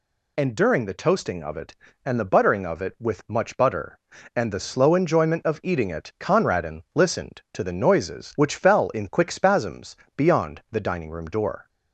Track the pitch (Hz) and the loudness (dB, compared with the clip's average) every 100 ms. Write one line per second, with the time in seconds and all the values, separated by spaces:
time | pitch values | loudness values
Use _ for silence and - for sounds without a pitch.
0 | _ _ _ - 139 110 220 190 101 - | _ _ _ -4 -4 2 2 2 -2 0
1 | 156 185 - 90 73 78 78 - - _ | 0 0 -2 -6 -8 -8 -12 -18 -20 _
2 | 143 123 95 196 233 107 90 82 95 _ | -4 -2 4 4 4 0 -4 -6 -8 _
3 | 117 101 - 104 92 - 127 87 - - | -6 -6 -4 -4 -4 0 0 0 -10 -16
4 | _ - - - 117 95 - 127 139 180 | _ -20 -6 -4 -2 -4 -6 2 4 4
5 | 180 160 160 165 165 151 196 165 98 78 | 4 2 2 0 -2 -4 -2 0 -2 -4
6 | - _ - 208 143 90 80 80 _ 139 | -10 _ 2 2 4 0 -2 -10 _ 2
7 | 175 - 73 - _ - 92 90 135 185 | 2 2 -10 -16 _ -8 -6 0 2 2
8 | 87 67 - - 147 - 180 202 95 110 | 0 -12 -10 0 0 4 2 4 0 -4
9 | 101 - 170 - 190 196 104 62 - - | -4 -2 -2 0 2 2 -2 -10 -18 -20
10 | _ - 156 143 80 73 _ 107 98 87 | _ 0 2 2 -2 -12 _ -6 -4 -6
11 | 78 82 80 110 104 - _ _ _ | -8 -10 -6 -2 -2 -4 _ _ _